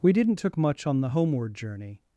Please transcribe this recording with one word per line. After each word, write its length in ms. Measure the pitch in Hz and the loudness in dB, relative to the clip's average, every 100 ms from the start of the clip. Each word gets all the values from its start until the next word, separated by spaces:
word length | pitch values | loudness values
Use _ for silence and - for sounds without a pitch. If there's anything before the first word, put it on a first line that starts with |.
We 100 | 175 | 6
didn't 240 | 196 226 208 | 4 2 0
took 200 | 196 160 | -2 0
much 300 | 156 139 151 | 0 0 0
on 160 | 135 | 0
the 80 | 131 | 0
homeward 480 | 151 165 135 113 104 | 0 0 0 -4 -8
journey. 460 | 110 101 101 101 _ | -12 -10 -12 -16 _